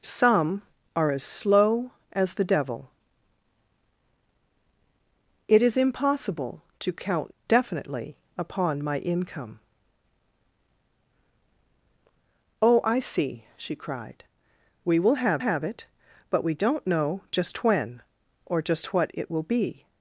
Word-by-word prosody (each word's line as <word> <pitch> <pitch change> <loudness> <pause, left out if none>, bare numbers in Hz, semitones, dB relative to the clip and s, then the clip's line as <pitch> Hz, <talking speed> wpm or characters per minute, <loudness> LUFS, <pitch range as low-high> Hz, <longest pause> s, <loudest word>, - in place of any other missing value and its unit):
Some 200 -5 +4 0.3
are 155 -3 +3
as 135 -1 -3
slow 215 +8 +3 0.2
as 190 -1 0
the 200 - 0
devil. 180 - -1 2.6
It 215 0 +8
is 245 0 +4
impossible 270 +2 0 0.2
to - - -3
count - - -4
definitely 150 - 0 0.2
upon 175 -4 -2
my 145 -1 -1
income."'' 175 -9 -5 3.0
Oh, 235 +1 +7
I 225 +3 +2
see," 120 - -2
she - - -7
cried." - - -10 0.6
We 170 -1 +4
will 230 +10 +4
have 250 - +1
have - - 0
it, - - -7 0.4
but - - +1
we 165 -1 0
don't 225 - 0
know 165 +1 0
just 180 +6 -2
when, 185 - +2 0.5
or 170 -3 -1
just 165 +3 -2
what 175 -4 +2
it - - -6
will 160 -1 -2
be. 235 +9 -2
180 Hz, 115 wpm, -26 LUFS, 155-230 Hz, 3.0 s, It